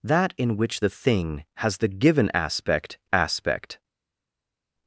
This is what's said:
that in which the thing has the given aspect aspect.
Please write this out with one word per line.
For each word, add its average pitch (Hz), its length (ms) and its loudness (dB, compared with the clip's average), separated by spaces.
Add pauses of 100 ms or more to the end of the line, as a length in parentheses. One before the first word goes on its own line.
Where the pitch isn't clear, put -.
that 170 340 0
in 120 200 0
which 117 240 -2
the 101 100 0
thing 82 560 0 (120)
has 110 220 -2
the 110 100 0
given 117 440 2
aspect - 640 -2 (140)
aspect. - 680 -2 (1080)